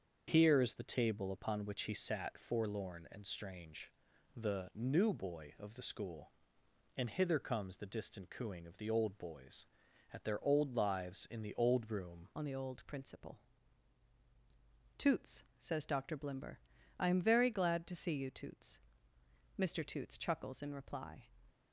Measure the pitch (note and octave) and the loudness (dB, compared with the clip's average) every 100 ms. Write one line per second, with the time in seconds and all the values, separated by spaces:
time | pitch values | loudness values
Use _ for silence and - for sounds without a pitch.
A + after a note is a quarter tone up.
0 | _ _ - D#3 E3 C#3 B2+ - - - | _ _ 4 8 10 8 6 2 -2 2
1 | A#2 G#2+ F#2+ F#2+ - G#2 G2+ G2+ - G#2 | 2 2 -2 -2 -2 0 -2 -4 -2 0
2 | - G#2 F2+ - - A#2 A2 G#2 F#2+ E2+ | 0 0 -2 -6 -2 0 2 0 -2 -6
3 | E2 G2+ G#2 - G2+ F2+ E2 D#2 - _ | -12 -10 -6 -6 -6 -8 -12 -12 -14 _
4 | _ _ _ A#2 A2 G2 F2+ G#2 B2 D3 | _ _ _ -2 0 0 -4 -4 2 4
5 | A3 B2 F#2+ E2 D2+ - G#2 A2 - - | 4 2 -4 -6 -12 -10 -12 -6 -8 -4
6 | G2 D#2+ - _ _ _ _ _ _ - | -6 -6 -14 _ _ _ _ _ _ -6
7 | A#2 - F3+ D3+ - A#2 F#2+ - G2+ A#2 | -4 0 2 2 2 -2 -2 -8 -6 -4
8 | - - F2+ - A#2 F2+ E2+ - A2 A2+ | -4 -8 -10 -6 -6 -6 -10 -6 0 2
9 | A2 G2+ F2 D2+ C2 - - _ _ _ | 2 -2 -8 -8 -10 -12 -12 _ _ _
10 | _ A#2 - G#2 C#3+ C#3+ D3 A#2 G#2 F#2+ | _ -6 -2 0 4 4 4 2 2 2
11 | F2+ F#2+ - A#2 G#2+ - A#2+ B2 A2 G#2+ | -2 -6 -6 -6 -4 2 4 4 2 -4
12 | F2 E2+ F2 D#3 D3 C3+ C3 B2+ - C#3 | -4 -10 -12 -6 -4 -4 -4 -8 -8 -8
13 | C#3 - - - _ _ _ _ _ _ | -8 -12 -12 -14 _ _ _ _ _ _
14 | _ _ _ - _ - - - - - | _ _ _ -20 _ -20 -20 -20 -20 2
15 | C#4+ B3+ - - - _ - D#3 - C#3 | 4 4 0 -10 -10 _ -4 -2 0 -2
16 | - C#3+ C#3+ C3+ - - _ - - - | 0 -4 -4 -4 -8 -12 _ -20 -20 0
17 | F3+ F3+ F#3+ A#3 B3 G#3+ F3 E3+ E3 F3 | 4 6 6 6 4 4 2 2 -2 -2
18 | - D3 C3+ - - - - - - _ | 0 0 -2 -6 -10 -10 -12 -12 -16 _
19 | _ _ _ - _ - F#3 - D3 C#3+ | _ _ _ -20 _ -2 0 0 -4 -4
20 | - - - D#3+ A#2+ C3 C#3+ C#3+ - C3+ | -6 -4 -2 -2 -4 -4 -6 -6 -6 -6
21 | D#3 B2 - - - _ _ | -6 -12 -18 -20 -20 _ _